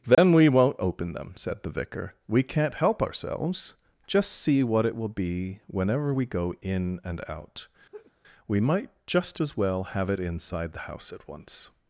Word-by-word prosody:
"Then 175 +1 +8
we 160 -1 +9
won't 130 0 +5
open 85 -2 -3
them," - - -11
said - - -6
the - - -7
Vicar. - - -7
"We 115 +4 +4
can't 150 +3 0
help 200 +7 +2
ourselves. 175 +4 -4 0.3
Just 200 0 +4
see 140 -7 +4
what 110 -2 +2
it 115 0 0
will 110 -2 -5
be 95 +1 -5
whenever 110 +10 0
we 135 -2 +1
go 90 -6 -3
in 90 -2 -3
and 90 -2 -7
out. - - -11 0.8
We 100 -2 +1
might 160 - +1 0.2
just 180 0 0
as 150 -2 -2
well 95 -3 0
have 95 -1 -3
it 100 -1 -1
inside 85 -1 -4
the - - -10
house - - -4
at - - -15
once." - - -8
110 Hz, 180 wpm, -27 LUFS, 95-145 Hz, 0.8 s, we